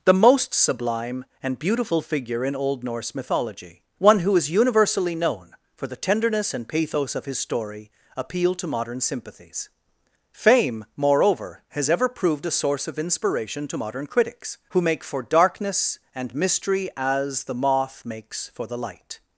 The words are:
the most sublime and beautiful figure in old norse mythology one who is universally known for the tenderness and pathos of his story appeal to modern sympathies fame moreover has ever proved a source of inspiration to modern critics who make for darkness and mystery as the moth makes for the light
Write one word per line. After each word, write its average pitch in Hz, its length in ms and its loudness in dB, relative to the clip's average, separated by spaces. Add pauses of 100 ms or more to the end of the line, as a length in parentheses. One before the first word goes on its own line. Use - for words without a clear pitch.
the 185 100 8
most 233 380 6
sublime 120 720 -2 (180)
and 131 160 -2
beautiful 196 420 0
figure 123 420 -4
in 139 120 -2
old 135 280 -2
norse 117 300 -6
mythology 120 720 -6 (160)
one 208 200 8
who 190 160 0
is 147 140 2
universally 202 640 2
known 147 420 -4 (200)
for - 100 -6
the 123 100 -8
tenderness - 600 -2
and 120 120 -6
pathos 151 460 -2
of 127 120 -6
his 135 120 -6
story 107 540 -6 (260)
appeal 175 380 0
to 180 100 -8
modern 120 340 -4
sympathies - 680 -8 (640)
fame 147 540 2 (120)
moreover 143 720 2
has 143 180 -4
ever 185 220 2
proved 160 380 0
a 160 40 -2
source 143 360 -2
of 139 100 -8
inspiration 147 680 -2
to 160 100 -6
modern 127 320 -6
critics - 500 -2 (120)
who 180 120 2
make 165 220 0
for 135 180 -4
darkness 180 760 2 (160)
and 127 180 -6
mystery 190 640 -2
as 135 480 -2
the 131 120 -6
moth 135 500 0
makes - 480 -10
for 117 140 -6
the 120 100 -6
light 107 420 -10 (180)